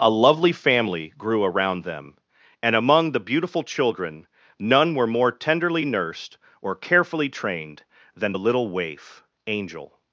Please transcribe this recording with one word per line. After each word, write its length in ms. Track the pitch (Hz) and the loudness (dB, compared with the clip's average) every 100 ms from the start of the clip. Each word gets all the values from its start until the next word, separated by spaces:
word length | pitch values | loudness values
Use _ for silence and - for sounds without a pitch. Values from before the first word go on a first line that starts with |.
A 60 | 113 | 4
lovely 420 | 110 123 156 170 | 6 4 6 2
family 600 | - 143 120 110 87 78 | 2 0 2 0 -4 -8
grew 280 | - 107 113 | -10 -4 0
around 400 | 98 98 95 90 | 0 0 0 -2
them 320 | 85 76 71 _ _ _ _ _ | -6 -12 -14 _ _ _ _ _
and 160 | 117 | 0
among 360 | 113 123 156 165 | 2 4 4 4
the 80 | 127 | -4
beautiful 420 | 95 143 165 170 | -2 -4 -2 -6
children 640 | - - 123 104 85 78 - _ _ _ | -6 -2 -2 -2 -8 -10 -20 _ _ _
none 380 | 104 131 160 | 2 4 4
were 100 | 143 | 2
more 260 | 117 117 123 | 0 2 0
tenderly 540 | - 156 165 175 165 | 0 -2 0 0 -2
nursed 540 | 143 107 82 80 - - _ _ | -2 -2 -4 -8 -18 -20 _ _
or 140 | 98 | -8
carefully 560 | 92 - 180 170 160 143 | -8 2 2 2 -2 -4
trained 540 | - 110 87 78 73 _ _ _ | -4 -6 -6 -8 -18 _ _ _
than 180 | - 104 | -6 -4
the 80 | 95 | 0
little 300 | 107 123 113 | 0 0 -2
waif, 560 | 90 82 73 - - _ _ - | -4 -6 -10 -20 -20 _ _ -8
Angel. 500 | 107 95 80 69 _ _ | -6 -6 -12 -18 _ _